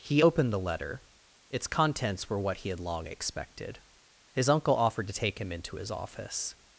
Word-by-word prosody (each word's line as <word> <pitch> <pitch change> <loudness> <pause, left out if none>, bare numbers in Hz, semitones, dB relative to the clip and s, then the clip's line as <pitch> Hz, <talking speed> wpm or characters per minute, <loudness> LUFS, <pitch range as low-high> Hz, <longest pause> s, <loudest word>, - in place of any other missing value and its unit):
He 150 +1 +5
opened 160 -6 +6
the 100 - 0
letter. 85 -3 -5 0.5
Its - - -1
contents 105 - +1
were 105 -2 -1
what 95 -1 -2
he 100 - -7
had 90 -2 -4
long 85 -2 -5
expected. - - -4 0.5
His 130 0 +3
uncle 145 -1 +5
offered 115 -2 +2
to 100 - -7
take 105 -2 -1
him 95 -6 -6
into 85 - -8
his - - -7
office. - - -4
100 Hz, 185 wpm, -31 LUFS, 95-140 Hz, 0.5 s, opened